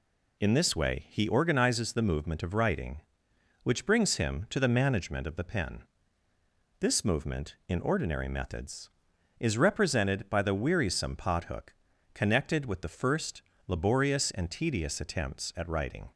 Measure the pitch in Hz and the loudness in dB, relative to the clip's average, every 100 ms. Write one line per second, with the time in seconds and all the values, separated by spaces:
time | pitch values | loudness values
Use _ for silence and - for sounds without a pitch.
0 | _ _ _ _ 104 123 175 - 69 65 | _ _ _ _ 4 4 2 0 0 -2
1 | - - 104 113 165 139 123 117 113 120 | -4 -2 2 2 4 4 2 2 -2 0
2 | 110 76 78 78 85 104 113 69 62 73 | 2 2 0 -4 -2 0 0 0 -6 -10
3 | _ _ _ _ _ _ - 123 - 233 | _ _ _ _ _ _ -2 -2 2 2
4 | 196 - 73 69 104 - 127 120 135 113 | 2 2 0 -2 -4 0 4 4 4 0
5 | - 67 73 78 - 104 71 60 - _ | -2 -6 -4 -6 -4 -4 -4 -8 -18 _
6 | _ _ _ _ _ _ _ _ 226 269 | _ _ _ _ _ _ _ _ 0 2
7 | 107 78 71 65 73 - - 87 - 190 | 2 0 0 -6 -6 -14 -4 -2 0 0
8 | 104 67 65 67 - 57 67 - - _ | 0 -2 -2 -4 -6 -8 -10 -14 -16 _
9 | _ _ _ _ 117 107 185 - 190 127 | _ _ _ _ -2 4 2 4 2 4
10 | 98 98 - 104 101 98 131 180 104 - | 2 0 0 0 2 2 2 2 2 0
11 | 69 69 - 85 - - - _ _ _ | -4 -4 0 -2 -2 -12 -12 _ _ _
12 | _ - 104 117 - 156 131 90 82 - | _ -2 2 2 2 -4 -2 -6 -6 -2
13 | 127 156 - - _ _ - 87 98 131 | 0 0 -4 -12 _ _ -4 0 2 2
14 | 139 139 - - 87 - 165 113 76 - | 2 0 -2 -2 -6 -2 -2 -2 -4 -6
15 | - - 69 - - - 85 80 69 50 | -6 -4 -4 -6 -8 -8 -4 -2 -2 -8
16 | 50 | -16